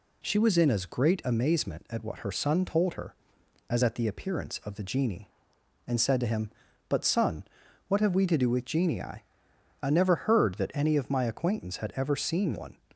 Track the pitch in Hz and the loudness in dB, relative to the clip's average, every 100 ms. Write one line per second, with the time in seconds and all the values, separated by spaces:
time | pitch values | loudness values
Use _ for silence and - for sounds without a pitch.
0 | _ _ - 214 226 170 160 104 92 - | _ _ -4 2 4 4 4 2 -2 0
1 | 143 190 127 113 131 165 - 78 - 113 | 2 2 0 0 2 0 -2 -8 -8 -8
2 | 110 - 101 - 147 165 180 160 180 - | -6 -6 -6 -2 0 0 2 0 0 -2
3 | - _ _ _ _ _ _ 120 120 - | -10 _ _ _ _ _ _ 2 2 2
4 | 113 - 190 160 82 - - 101 98 131 | -2 -2 -4 -4 -6 -8 -10 -8 -4 -2
5 | 131 85 101 _ _ _ _ _ - 120 | -2 -4 -12 _ _ _ _ _ -4 -2
6 | - 127 117 110 107 _ _ _ _ 135 | 2 2 2 0 -4 _ _ _ _ -2
7 | - 233 175 78 - _ - _ _ 202 | 0 0 0 -2 -12 _ -20 _ _ 0
8 | 214 180 190 160 123 123 127 160 180 104 | 2 2 2 2 2 0 0 0 0 0
9 | 57 - _ _ _ _ _ _ 135 156 | -6 -10 _ _ _ _ _ _ 2 2
10 | 185 170 - 226 113 90 - 143 151 151 | 4 2 4 4 4 0 -2 0 2 2
11 | 123 135 120 - 170 208 92 - 104 - | 0 0 0 0 -2 -2 -6 -6 -6 -4
12 | 135 139 - 170 196 104 73 - _ | -2 -2 -2 -2 0 -2 -8 -14 _